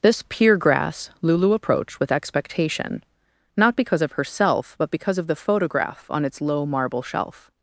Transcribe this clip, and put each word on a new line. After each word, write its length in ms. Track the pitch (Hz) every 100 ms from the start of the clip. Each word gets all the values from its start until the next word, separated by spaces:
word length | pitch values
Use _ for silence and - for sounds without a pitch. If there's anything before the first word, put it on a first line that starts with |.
This 200 | 208 233 -
pier 280 | - 220 196
grass 540 | 160 139 151 - - _
Lulu 320 | 165 170 190
approached 460 | 214 - - - -
with 120 | 139
expectation, 920 | 143 - 139 - - 156 - - - _ _ _ _ _
not 200 | - 220
because 260 | 240 247 165
of 120 | 156
herself 640 | - 143 - 196 127 - -
but 100 | 151
because 300 | 165 - 185
of 80 | 165
the 80 |
photograph 720 | 151 - 208 165 - - - -
on 160 | -
its 160 | 143 -
low 240 | 147 147
marble 380 | 147 139 127 123
shelf. 500 | - - - - _ _